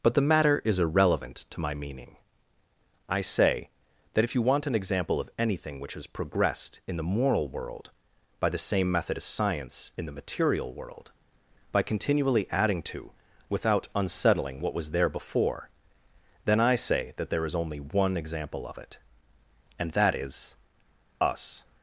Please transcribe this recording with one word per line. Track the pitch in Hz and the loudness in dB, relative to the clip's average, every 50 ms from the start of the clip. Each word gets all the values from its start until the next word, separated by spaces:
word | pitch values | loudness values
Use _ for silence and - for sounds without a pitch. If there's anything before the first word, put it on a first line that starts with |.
| - | 2
But | 117 117 | 4 4
the | 139 | 4
matter | 135 147 160 156 156 151 147 - - | 2 4 4 4 4 4 2 2 2
is | 110 101 90 | 0 2 2
irrelevant | 85 80 80 95 95 92 85 73 65 64 - - - _ | 2 4 4 4 6 6 4 2 -2 -10 -12 -14 -14 _
to | - - | -6 -4
my | 82 73 73 | -4 -4 -4
meaning. | 73 71 71 67 65 60 - - - _ _ _ _ _ _ _ _ _ _ _ _ _ _ _ _ _ | -6 -8 -8 -10 -12 -14 -18 -20 -20 _ _ _ _ _ _ _ _ _ _ _ _ _ _ _ _ _
I | - 92 101 | -2 -2 0
say | 98 - - - 101 82 65 60 - - _ _ _ _ _ _ _ _ _ | 0 0 4 4 4 4 4 0 -6 -14 _ _ _ _ _ _ _ _ _
that | 110 113 | 0 0
if | 117 - | 2 0
you | 127 | 0
want | 113 120 135 147 143 | 2 2 2 2 0
an | 147 123 | 0 -2
example | 107 95 - 98 92 87 - 85 71 | -2 0 0 0 0 2 0 0 0
of | 69 - _ | -2 -4 _
anything | - 117 113 101 - - 76 71 67 | -2 0 0 0 -2 -4 -10 -8 -8
which | 69 69 - | -8 -8 -8
has | 80 - | -10 -10
progressed | - _ - 87 76 - 98 101 80 67 - - - - - _ | -10 _ -8 -8 -4 0 2 2 2 0 -2 -8 -8 -10 -12 _
in | - 87 | -6 -4
the | 82 80 | -2 -2
moral | 85 98 113 131 139 117 85 76 | 0 0 2 2 2 2 2 0
world | 67 65 69 62 60 57 55 - - _ _ _ _ _ _ _ _ _ _ | -2 -4 -6 -6 -6 -8 -12 -14 -18 _ _ _ _ _ _ _ _ _ _
by | - 85 | 0 0
the | 82 | 0
same | 90 - - 107 98 92 92 | 0 0 0 2 2 2 2
method | 90 87 - - 80 | 2 0 0 -2 -4
as | - - | -2 0
science | - - - 107 104 87 73 67 64 - - - - _ | 0 0 2 0 0 0 -2 -6 -6 -6 -6 -6 -6 _
in | - 82 | -8 -8
the | 76 | -8
material | 71 - - - - - 165 151 110 78 65 64 | -8 -8 -8 -6 -2 0 0 0 2 0 -2 -6
world, | 64 67 65 62 - - - - _ _ _ _ _ _ _ _ _ _ _ - | -8 -10 -12 -12 -12 -16 -18 -20 _ _ _ _ _ _ _ _ _ _ _ -2
by | - 101 | 0 0
continually | 101 - 107 101 - - 143 147 139 135 127 110 - - | 0 2 -2 0 2 2 2 2 2 2 2 2 0 0
adding | - 92 107 110 98 85 | 0 2 2 2 0 0
to | 78 - - 71 58 55 - - _ _ _ - - _ | -4 -6 -8 -8 -12 -14 -20 -20 _ _ _ -20 -6 _
without | 101 95 - 110 107 98 - - - | -4 0 2 2 2 2 0 -2 -2
unsettling | 101 95 92 - - - 117 104 85 69 69 67 67 | 0 0 2 0 4 6 6 4 4 2 -4 -6 -2
what | 78 85 69 | -4 -2 -2
was | 82 78 76 | -2 -4 -2
there | 78 85 90 78 | 2 2 2 2
before, | 60 - - - - 127 104 78 60 - - - _ _ _ _ _ _ _ _ _ - _ _ _ _ _ | 0 -4 -10 -2 0 0 0 0 0 -4 -10 -16 _ _ _ _ _ _ _ _ _ -20 _ _ _ _ _
then | 104 107 110 | 2 2 4
I | 117 123 127 | 4 4 4
say | 120 - - 80 65 62 - - | 2 2 2 2 0 -2 -6 -6
that | - 85 - | -8 -4 -2
there | 85 82 80 | -2 -2 -2
is | 78 78 | 0 -2
only | 85 85 80 76 73 | -2 -2 -2 -4 -8
one | 71 73 82 98 98 95 95 | -8 0 2 2 2 2 0
example | 87 78 78 82 78 78 76 - 69 62 | -2 -4 -4 -6 -6 -6 -6 -6 -8 -8
of | 60 - - | -8 -12 -12
it. | - _ - - _ _ - _ _ _ _ _ _ _ _ _ _ _ - - | -14 _ -16 -18 _ _ -20 _ _ _ _ _ _ _ _ _ _ _ -8 -6
And | 87 82 | -6 -2
that | - 101 104 95 73 | 0 2 2 2 2
is | 65 69 67 - - - - - _ _ _ _ _ _ _ _ _ _ _ _ _ | 0 -6 -6 -8 -8 -10 -12 -14 _ _ _ _ _ _ _ _ _ _ _ _ _
Us." | - 71 - - - - - - - _ _ _ | 0 0 0 -2 -8 -8 -8 -12 -16 _ _ _